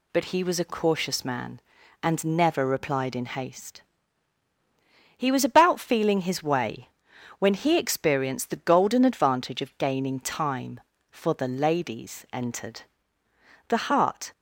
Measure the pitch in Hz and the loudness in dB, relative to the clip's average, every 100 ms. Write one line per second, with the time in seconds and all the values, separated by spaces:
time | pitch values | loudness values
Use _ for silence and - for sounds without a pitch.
0 | _ 175 - 185 180 175 170 - 165 156 | _ -4 -2 -4 -2 -2 -4 0 0 0
1 | - - 135 123 123 123 _ _ - _ | -2 -6 -4 -6 -8 -14 _ _ -20 _
2 | 165 160 160 165 165 147 131 131 - 135 | -2 0 0 2 2 2 0 -2 -2 -2
3 | 131 123 123 135 131 - - - _ _ | -2 -6 -6 -8 -10 -12 -18 -20 _ _
4 | _ _ _ _ _ _ _ _ _ _ | _ _ _ _ _ _ _ _ _ _
5 | _ _ 254 269 254 311 349 233 - 233 | _ _ 0 2 6 6 6 4 0 2
6 | 214 202 175 175 151 139 110 - - _ | 2 2 0 -4 0 0 0 -6 -18 _
7 | _ - - - 196 196 294 339 - - | _ -20 -20 0 0 2 2 0 0 -2
8 | 160 139 135 127 - 151 - 175 202 247 | 0 0 -2 -6 -8 -6 4 4 6 4
9 | 254 - 143 127 - 127 139 _ 143 135 | 4 4 2 2 -4 -8 -10 _ -2 -2
10 | 135 131 - - 151 127 123 123 _ _ | -2 -4 -8 -4 -4 -4 -10 -16 _ _
11 | _ - 170 156 127 127 151 170 170 113 | _ -4 -2 -2 -4 0 0 0 -4 -10
12 | 180 - - 127 123 - 107 117 - _ | -12 -16 -12 -6 -6 -6 -12 -16 -20 _
13 | _ _ _ _ _ - _ 226 - 277 | _ _ _ _ _ -20 _ -2 0 2
14 | 160 - - _ | 2 0 -16 _